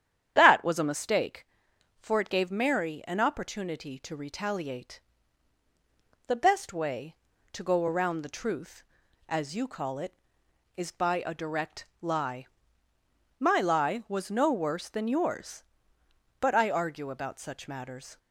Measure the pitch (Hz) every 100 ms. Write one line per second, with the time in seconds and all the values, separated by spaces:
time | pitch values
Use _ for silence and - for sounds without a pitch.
0 | _ _ _ - 170 156 - 170 151 147
1 | - 202 107 - _ _ _ _ _ _
2 | - 220 196 185 180 196 262 254 165 151
3 | - 185 247 294 190 214 185 156 151 131
4 | - 147 143 - 208 202 143 127 - -
5 | _ _ _ _ _ _ _ _ _ _
6 | _ _ - 240 359 392 - 170 151 120
7 | 151 _ _ _ _ - 180 180 170 170
8 | 185 165 147 - 233 147 - - _ _
9 | _ _ - 160 143 185 262 - 135 135
10 | 180 _ _ _ _ _ _ - 170 _
11 | 175 180 - 160 160 156 160 - - _
12 | 170 160 135 127 - _ _ _ _ _
13 | _ _ _ _ 302 392 180 160 147 220
14 | - 196 185 214 311 226 156 165 - 220
15 | 220 285 339 101 - - _ _ _ _
16 | _ _ _ _ 269 220 220 156 170 151
17 | 143 131 135 - - 139 - 139 127 127
18 | - - _